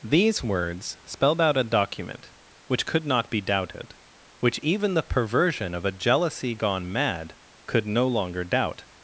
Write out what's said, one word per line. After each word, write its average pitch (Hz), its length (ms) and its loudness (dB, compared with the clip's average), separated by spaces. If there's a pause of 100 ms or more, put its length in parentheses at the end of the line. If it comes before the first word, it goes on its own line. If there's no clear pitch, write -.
These 190 400 4
words 90 600 -2
spelled 160 380 0
out 151 160 4
a 127 60 2
document 101 680 -2 (360)
which - 180 0
could 160 200 -2
not 127 240 2
be 107 120 0
doubted, 95 540 -2 (440)
which 123 200 2
even 196 340 0
the 165 100 2
perversion 117 720 0
of 87 100 -4
a 98 80 0
jealousy 123 640 0
gone 98 340 -2
mad 95 440 -4 (320)
could 107 200 0
no 117 220 2
longer 90 380 -2
doubt. 104 400 -2 (180)